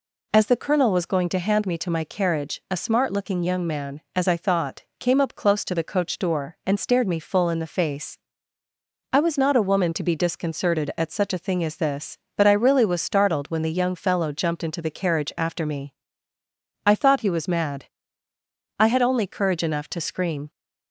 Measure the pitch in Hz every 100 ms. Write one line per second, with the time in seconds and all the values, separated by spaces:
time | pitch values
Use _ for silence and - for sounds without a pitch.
0 | _ _ _ 214 214 240 - 294 247 180
1 | 175 190 175 185 180 214 202 170 - 165
2 | 160 - 190 156 147 - _ 175 - 226
3 | 262 202 - 180 175 180 170 151 143 143
4 | _ 185 180 170 - 175 143 - _ _
5 | 240 269 277 - 208 202 - 165 160 190
6 | 170 - 180 156 139 _ - 196 - 247
7 | 208 165 - 190 175 165 160 - 160 143
8 | - - _ _ _ _ _ _ _ _
9 | _ 277 320 277 269 269 190 196 175 165
10 | 175 160 175 - 165 - 180 160 151 -
11 | 165 - 202 180 - 180 165 - 156 143
12 | - - _ - 208 208 247 277 214 175
13 | - 196 202 156 143 160 160 170 180 180
14 | 190 180 156 147 175 170 160 160 156 -
15 | 185 165 147 - 165 - 151 143 139 _
16 | _ _ _ _ _ _ _ _ - 208
17 | 269 277 214 170 170 170 156 139 - _
18 | _ _ _ _ _ _ _ - 220 247
19 | 247 262 196 - 196 175 165 151 - 170
20 | - - 180 147 147 _ _ _ _